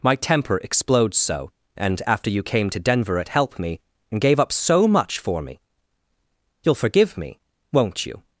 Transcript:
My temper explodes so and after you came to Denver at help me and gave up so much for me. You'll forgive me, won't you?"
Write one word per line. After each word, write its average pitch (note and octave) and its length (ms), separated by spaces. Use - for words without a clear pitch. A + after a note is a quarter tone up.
My C3 140
temper C3+ 480
explodes A#2+ 540
so C#2 340
and F#2+ 280
after A#2 240
you G2+ 140
came G#2+ 260
to - 100
Denver G2+ 380
at F2 120
help - 280
me E2+ 220
and A2 100
gave C#3+ 180
up C3+ 120
so F3+ 360
much G3 320
for E2+ 220
me. C2 180
You'll D#3 120
forgive F#3 420
me, D2+ 220
won't A#2 340
you?" - 160